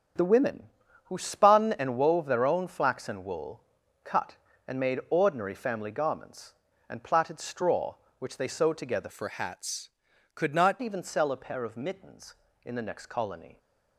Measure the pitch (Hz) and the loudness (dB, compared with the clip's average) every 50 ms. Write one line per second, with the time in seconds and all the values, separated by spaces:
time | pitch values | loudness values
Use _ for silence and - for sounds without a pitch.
0 | _ _ _ - 175 180 220 254 277 117 - - - - _ _ _ _ _ - | _ _ _ -2 2 4 4 4 4 2 -2 -6 -18 -20 _ _ _ _ _ -20
1 | _ _ 185 - - - - - - 202 208 214 220 220 180 - 135 135 120 120 | _ _ -10 -8 -8 -10 2 8 8 10 10 8 6 2 -2 -2 -2 -2 0 2
2 | 139 156 170 175 156 139 127 117 123 135 165 180 185 175 - - 151 131 120 - | 4 4 4 2 2 0 0 2 2 2 2 0 -2 -6 -4 0 0 0 0 -2
3 | - - 104 98 90 98 90 80 71 - - - _ _ _ _ _ _ _ _ | -8 -10 -10 -8 -8 -8 -8 -6 -8 -10 -12 -14 _ _ _ _ _ _ _ _
4 | _ - - - - - - _ _ _ _ _ _ - 131 131 131 131 131 127 | _ -2 -2 -2 -2 -2 -18 _ _ _ _ _ _ -8 -4 0 0 0 0 -2
5 | - - 160 170 196 202 156 123 101 95 98 - - 131 117 110 107 107 107 139 | -2 0 2 4 4 4 2 0 -6 -6 -6 -4 -4 -4 -4 -4 -6 -6 -4 -2
6 | 151 156 120 85 - - - - - - _ _ _ _ _ _ _ _ - 117 | -2 -2 -2 -4 -8 -18 -20 -20 -20 -20 _ _ _ _ _ _ _ _ -12 -12
7 | - - 175 165 160 - 165 - - - - - 180 175 131 92 - - - _ | -2 2 2 2 2 2 -6 -12 -12 -12 -4 0 2 2 2 2 0 -4 -8 _
8 | _ _ _ _ 127 123 - - 131 120 - - 165 160 156 - 151 127 113 95 | _ _ _ _ -12 -12 -6 -6 -6 -6 0 2 2 2 2 -2 -4 -4 -4 -4
9 | - 98 - - 107 101 - - 110 90 90 _ - - - - - _ _ _ | -4 -6 -10 -10 -10 -10 -6 -6 -6 -6 -6 _ -10 -8 -8 -10 -10 _ _ _
10 | _ _ _ _ _ _ _ - 165 151 139 165 175 196 196 - 262 226 202 180 | _ _ _ _ _ _ _ -4 -4 0 2 4 4 4 2 0 -6 -6 -6 -8
11 | 170 - - 180 156 143 131 123 - - - 131 120 110 - 117 131 175 190 - | -8 -4 0 0 0 0 0 -6 -6 -8 -6 -6 -6 -6 -8 -6 -6 -6 -8 -8
12 | - - 55 - - - - _ _ _ _ _ _ - 120 123 113 101 85 - | -14 -20 -20 -20 -20 -20 -20 _ _ _ _ _ _ -8 -8 -6 -6 -6 -8 -10
13 | - _ - 120 113 101 90 82 80 69 - _ _ _ _ _ _ _ _ | -14 _ -4 -4 -2 -2 -6 -12 -14 -20 -20 _ _ _ _ _ _ _ _